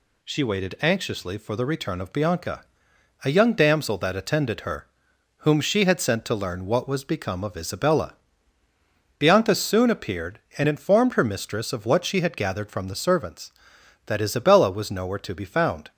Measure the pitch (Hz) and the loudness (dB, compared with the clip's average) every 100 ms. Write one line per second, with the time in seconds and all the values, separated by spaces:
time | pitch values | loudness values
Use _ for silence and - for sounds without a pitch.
0 | _ _ - - 127 98 95 - 151 190 | _ _ -10 -4 -2 -2 -6 -2 -2 0
1 | - 98 90 104 - 107 127 160 - 90 | -4 -8 -8 -10 -6 -4 -4 -4 -4 -6
2 | 95 143 156 175 - 76 _ _ _ _ | -4 -2 0 0 -4 -10 _ _ _ _
3 | _ _ 135 165 233 - 151 156 131 101 | _ _ 0 4 4 4 4 4 0 -2
4 | 95 92 - 151 131 101 - 73 _ _ | -2 -4 -2 -2 0 -4 -6 -8 _ _
5 | _ _ _ _ 156 151 - 208 185 180 | _ _ _ _ 2 2 2 2 2 2
6 | - 113 - 110 95 90 92 120 127 135 | 0 -2 -2 -4 -2 -6 -2 -2 0 -6
7 | - 160 - 90 104 85 80 101 147 151 | -4 -6 -4 -6 -6 -8 -10 -2 2 2
8 | 80 _ _ _ _ _ _ _ _ _ | 0 _ _ _ _ _ _ _ _ _
9 | _ _ 147 202 226 185 - 214 240 214 | _ _ 4 6 4 0 2 4 4 0
10 | - 90 85 104 _ - 147 147 - 208 | -4 -6 -6 -12 _ -2 0 0 4 4
11 | 254 - 127 98 - 104 - 123 107 165 | 4 2 0 -2 -6 -6 -4 -6 0 0
12 | - 196 165 - 98 95 107 110 92 98 | 2 -2 -2 -2 -4 -4 -6 -6 -6 -4
13 | - 180 92 73 - _ _ _ - _ | 0 0 -2 -14 -20 _ _ _ -20 _
14 | - 107 104 123 175 196 110 95 101 95 | -6 -2 -2 0 6 6 6 -2 -6 -6
15 | 92 98 - 90 98 165 160 80 - | -6 -8 -8 -10 -6 -2 -2 -4 -12